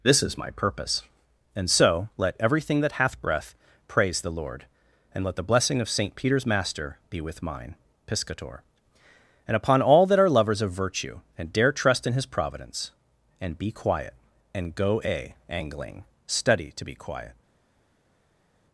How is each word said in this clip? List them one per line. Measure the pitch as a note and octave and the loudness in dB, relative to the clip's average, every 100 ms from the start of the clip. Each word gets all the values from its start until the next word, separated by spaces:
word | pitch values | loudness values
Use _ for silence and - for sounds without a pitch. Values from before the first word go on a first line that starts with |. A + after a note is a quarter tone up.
This | A#2+ C3+ | 6 4
is | F#2 - | 2 -6
my | - | -10
purpose; | - G2+ - - - - _ _ _ _ | -2 -2 -2 -6 -6 -6 _ _ _ _
and | - F2+ | -6 0
so, | - B2 E2+ G#2+ - | 4 6 4 -4 -2
let | F#2 - | -4 0
everything | A2+ D#3 - D3 | 0 0 0 0
that | D3 | 0
hath | - C3 - | 0 -2 -2
breath | F2 D2+ - _ _ _ - | -4 -2 -4 _ _ _ -2
praise | - G2 E2 | 0 2 0
the | F2 | -4
Lord: | E2 C#2+ B1 - _ _ _ _ | -6 -8 -10 -16 _ _ _ _
and | F#2+ | -4
let | F#2+ F2 | -4 -4
the | F2+ | 2
blessing | A#2+ - C3+ | 2 4 -2
of | A#2 | -2
Saint | - G#2 | -2 -4
Peter's | - C3 C3+ | -2 0 0
Master | A#2+ G#2 F#2 - C#2+ - _ | 2 0 0 -6 -10 -12 _
be | F2 | -8
with | D#2 - | -8 -6
mine. | E2 C#2 A#1+ - _ _ | -8 -8 -12 -16 _ _
Piscator. | - G#2+ - D#2+ C2 A#1+ _ _ _ _ _ _ _ _ - | -6 -6 -4 -10 -12 -16 _ _ _ _ _ _ _ _ -2
And | A2 | 0
upon | - C3 | 4 4
all | A#2+ D#3 | 8 8
that | F#3+ G3 | 8 6
are | F#3+ | 6
lovers | B2 G#2+ G2+ | 6 4 2
of | G#2 | -2
virtue; | F2 F#2+ - C2 - _ - | -2 -4 -4 -8 -12 _ -10
and | E2 | -2
dare | G#2+ B2+ | 2 2
trust | C#3+ C3+ B2 C3+ | 4 2 2 0
in | |
his | B2+ - | -2 -2
providence; | - D2+ C#2 A#1+ - - _ _ _ _ _ | -4 -4 -6 -12 -12 -12 _ _ _ _ _
and | F#2 D2+ | -8 -6
be | G2 | -6
quiet; | - A2 E2 B1 - _ _ _ | -2 -2 -2 -4 -16 _ _ _
and | G2+ F2 | -8 -8
go | D#2 G2 G#2+ | -2 0 0
a | - D#2+ C2 - - | 0 -4 -6 -18 -10
Angling. | F2 D#2 D2 A#1 G1+ - _ - | -8 -8 -10 -12 -14 -20 _ -8
"Study | - - G#2+ C#2+ | -2 2 2 0
to | - | -12
be | C#2 | -14
quiet." | C2 - C2 A1+ B1 _ _ _ _ _ _ _ _ _ _ _ _ _ | -14 -10 -10 -12 -20 _ _ _ _ _ _ _ _ _ _ _ _ _